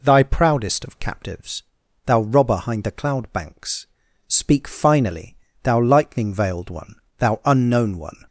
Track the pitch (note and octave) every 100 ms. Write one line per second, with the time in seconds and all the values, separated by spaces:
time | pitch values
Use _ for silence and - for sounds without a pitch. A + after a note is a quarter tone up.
0 | C3+ C#3 C3+ - E3+ C#3+ G2+ - - _
1 | - - F#2+ E2 - - _ _ _ _
2 | - A#2+ G#2+ C#3 B2 F#2+ - A2 G2+ -
3 | D3 C3+ G#2+ F#2+ D2+ _ - - - _
4 | _ _ _ - - C#3+ - - D3+ D3+
5 | A2 E2 - - _ _ C3 A#2 A#2+ C#3+
6 | D3 - G#2+ F#2+ G2 F2 F2 E2 - -
7 | _ _ A#2 A2 D3+ C3+ A#2+ A#2+ A2 F2+
8 | D2+ - _